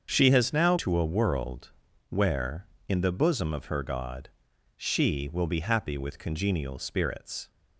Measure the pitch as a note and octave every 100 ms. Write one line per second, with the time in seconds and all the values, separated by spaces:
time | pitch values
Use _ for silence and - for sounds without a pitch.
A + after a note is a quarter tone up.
0 | - - C3+ C3 A#2 D3+ F3 F3 - E2+
1 | D#2+ F#2 A2 C#2 B1 B1 - _ _ _
2 | _ F2+ G2 C#2 B1+ D#2+ - - - F#2
3 | F#2 F2+ D#3+ C#3 D#2+ D2+ - D2 C2+ B1+
4 | B1+ B1+ - _ _ _ _ _ - -
5 | C3+ C#2+ C#2+ E2+ E2+ E2 F2+ A2+ - C#2+
6 | C#2 - E2 D#2+ G2+ F2 C2+ C2+ - F#2+
7 | D2+ G1+ - - - _ _